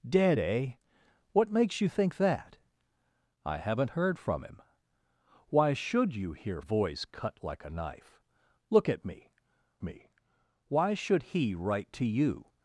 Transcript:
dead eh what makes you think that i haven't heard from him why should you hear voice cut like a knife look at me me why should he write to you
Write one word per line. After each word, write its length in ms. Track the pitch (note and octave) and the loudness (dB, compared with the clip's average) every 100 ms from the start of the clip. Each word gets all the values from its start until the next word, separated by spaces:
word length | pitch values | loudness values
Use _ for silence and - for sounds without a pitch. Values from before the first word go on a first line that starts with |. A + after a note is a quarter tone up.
| A#2+ | 2
dead 320 | F#3 F#3+ C#3 | 4 6 4
eh 380 | E2+ A2+ C3+ - _ _ _ _ _ | 2 0 -4 -10 _ _ _ _ _
what 180 | G3 A3+ | 2 4
makes 300 | G#3+ A3+ - | 2 2 2
you 80 | G3 | 0
think 300 | - F#3+ - | 2 0 2
that 400 | F#3+ B2+ - - _ _ _ _ _ _ _ _ | 0 0 -6 -20 _ _ _ _ _ _ _ _
i 120 | D2+ D2+ | -8 -6
haven't 420 | F2 A2+ C#3+ E3+ | -4 -2 -2 -2
heard 180 | F#3 F3 | -2 -2
from 280 | - D2+ | -4 -4
him 180 | - - _ _ _ _ _ _ _ _ _ | -6 -18 _ _ _ _ _ _ _ _ _
why 240 | D3 D3+ | 2 2
should 420 | C#3 - A#3+ A#3 | 0 0 0 0
you 200 | G#2+ F#2 | -2 -6
hear 280 | C#2+ G#2+ E2 | -6 -8 -8
voice 440 | D#2 G#2+ F#2 D2 | -2 0 0 -2
cut 400 | - - G#2+ _ | -12 -8 -10 _
like 220 | E2 C#2+ D2+ | -10 -10 -10
a 40 | |
knife 520 | D#2+ D#2 - - _ _ _ _ _ _ | -8 -8 -10 -20 _ _ _ _ _ _
look 180 | A3 - | 2 2
at 160 | G2 | -4
me 280 | F#2 E2 _ _ _ _ _ _ | -6 -12 _ _ _ _ _ _
me 300 | E2+ - _ _ _ _ _ _ _ | -12 -12 _ _ _ _ _ _ _
why 280 | C#3+ F#3+ G#3 | 0 0 -2
should 340 | - F#3 - | 0 0 0
he 240 | F3+ A#2+ | -2 0
write 380 | F2 F#2+ G#2 - | -2 -2 -2 -4
to 140 | - B2 | -4 0
you 420 | A2 D3 - - _ | 2 0 -2 -10 _